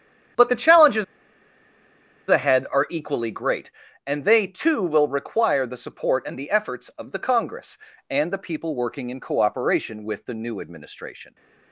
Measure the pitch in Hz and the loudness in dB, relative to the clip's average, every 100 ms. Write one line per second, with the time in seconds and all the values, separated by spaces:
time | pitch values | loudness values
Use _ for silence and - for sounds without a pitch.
0 | _ _ _ - 240 240 - 339 302 214 | _ _ _ 2 4 4 6 8 8 4
1 | 190 _ _ _ _ _ _ _ _ _ | -6 _ _ _ _ _ _ _ _ _
2 | _ _ - 160 143 131 131 139 139 165 | _ _ 0 2 4 2 2 -2 0 -6
3 | 143 135 117 98 127 104 - _ - _ | -4 -2 -2 -2 -2 -2 -6 _ -20 _
4 | - 147 147 226 202 - 330 277 180 151 | -6 -2 2 2 2 -2 0 0 2 2
5 | 147 135 - 220 220 143 123 123 147 - | 2 0 -2 0 2 2 -2 -6 -10 -4
6 | 170 131 131 127 143 208 - 127 - - | 0 0 -2 -10 -2 -2 -2 -10 -10 -12
7 | 117 190 - 240 151 85 - - - - | -10 -6 0 0 0 -8 -10 -10 -14 -20
8 | _ 135 160 190 - 151 160 131 123 - | _ -2 -2 -4 -6 -6 -4 -2 -4 -4
9 | 123 127 - 135 104 127 135 180 - 107 | -8 -10 -4 0 0 0 -2 -2 -4 -10
10 | 107 101 - 113 117 104 80 85 76 - | -6 -6 -6 -8 -6 -6 -8 -12 -14 -12
11 | 71 60 - _ _ _ _ | -14 -14 -20 _ _ _ _